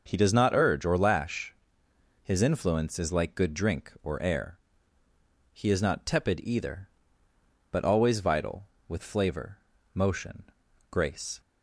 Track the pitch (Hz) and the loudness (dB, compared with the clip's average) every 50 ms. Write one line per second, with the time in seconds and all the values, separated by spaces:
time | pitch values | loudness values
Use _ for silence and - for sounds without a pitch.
0 | _ - - 92 104 98 101 120 123 131 - 139 165 131 80 69 - 85 87 90 | _ -6 0 2 4 4 6 4 4 4 4 4 4 4 2 0 0 0 2 4
1 | 95 104 104 80 71 80 - - - - _ _ _ _ _ _ _ _ _ _ | 4 4 2 2 0 -4 -8 -10 -12 -12 _ _ _ _ _ _ _ _ _ _
2 | _ _ _ _ _ - 98 90 110 143 160 - - 92 82 80 78 80 - - | _ _ _ _ _ -2 0 2 2 2 0 0 0 0 0 0 -2 -4 -4 -6
3 | 85 78 90 87 82 80 _ - 92 82 78 80 98 110 85 67 - - - - | -4 -2 0 0 -2 -2 _ -2 0 0 0 -2 0 0 -2 -2 -6 -14 -20 -12
4 | - 78 76 - - 90 82 65 50 50 85 _ _ _ _ _ _ _ _ _ | -8 -6 -6 -2 -2 -2 0 -2 -4 -8 -14 _ _ _ _ _ _ _ _ _
5 | _ _ _ _ _ _ _ _ _ _ _ - - 107 98 92 107 98 87 - | _ _ _ _ _ _ _ _ _ _ _ -4 0 0 2 2 2 0 0 -2
6 | _ - - 156 - - 92 - - - 120 113 - 67 - 95 95 _ _ _ | _ -2 -2 0 0 0 -2 -2 -2 -4 -4 -4 -4 -4 -8 -10 -14 _ _ _
7 | _ _ _ _ _ _ _ _ _ _ _ _ _ _ - 90 - 90 101 110 | _ _ _ _ _ _ _ _ _ _ _ _ _ _ -4 -2 2 4 4 4
8 | 117 120 117 107 92 90 78 78 - - - 101 101 _ _ _ _ - 85 85 | 4 4 2 2 0 0 0 0 0 -4 -10 -12 -14 _ _ _ _ -8 -8 -8
9 | - - - 107 98 92 80 87 - - 98 _ _ _ _ _ _ _ _ 92 | -8 -4 0 0 0 0 0 -4 -10 -10 -14 _ _ _ _ _ _ _ _ 0
10 | 95 98 90 - - - - - - - _ _ _ _ _ _ _ _ - 90 | 0 0 0 -2 -8 -12 -14 -16 -20 -20 _ _ _ _ _ _ _ _ -2 0
11 | 80 69 - - - - - - _ _ _ _ | 0 0 -2 -8 -12 -12 -12 -14 _ _ _ _